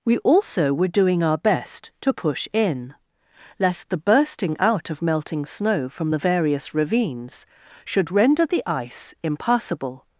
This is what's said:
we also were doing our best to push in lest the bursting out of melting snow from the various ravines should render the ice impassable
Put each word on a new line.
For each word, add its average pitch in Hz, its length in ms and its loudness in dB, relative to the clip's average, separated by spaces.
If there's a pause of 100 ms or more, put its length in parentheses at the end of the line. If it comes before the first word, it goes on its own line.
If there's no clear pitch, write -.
we 233 160 2
also 202 540 2
were 165 140 0
doing 180 360 2
our 156 140 2
best - 540 -2 (100)
to 269 120 0
push - 420 -4
in 143 420 -2 (640)
lest 180 320 0
the 175 80 -2
bursting 208 640 2
out 208 300 0
of 156 120 -6
melting 156 440 -2
snow 196 440 -2
from 156 220 -2
the 156 80 2
various 160 560 0
ravines 151 720 -2 (380)
should 175 280 -2
render 269 340 4
the 330 200 0
ice 131 560 -6
impassable 151 840 -2 (140)